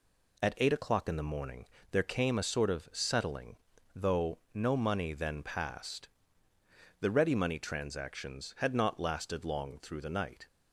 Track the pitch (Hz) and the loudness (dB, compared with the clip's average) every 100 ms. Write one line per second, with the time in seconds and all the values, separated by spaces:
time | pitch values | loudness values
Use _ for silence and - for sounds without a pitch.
0 | _ _ _ _ 104 - 131 147 - 107 | _ _ _ _ 0 4 2 2 2 0
1 | - 80 76 73 67 62 60 - - 98 | 2 -2 -2 -2 -4 -10 -16 -20 0 2
2 | - - 127 117 - 123 104 85 - - | 2 2 2 2 2 2 4 2 -4 -4
3 | - 123 87 69 60 - _ _ _ 95 | 0 2 0 -4 -10 -18 _ _ _ 0
4 | 95 90 82 - _ 104 117 135 110 101 | 2 4 2 -2 _ -2 0 2 2 2
5 | 82 76 80 76 - - 76 62 - - | -2 -2 -2 -4 -4 -4 -4 -6 -10 -12
6 | - _ _ _ _ _ _ - - _ | -14 _ _ _ _ _ _ -20 -20 _
7 | 101 120 160 120 87 80 - 76 73 73 | 2 4 4 4 2 -2 -4 -6 -6 -6
8 | 67 - 69 67 - - 135 123 107 - | -8 -8 -10 -10 -12 -2 0 2 2 2
9 | 85 78 - 82 80 73 69 65 - 78 | -2 -2 -6 -6 -4 -4 -4 -10 -10 -8
10 | 78 95 90 - - _ _ | -4 -4 -4 -10 -20 _ _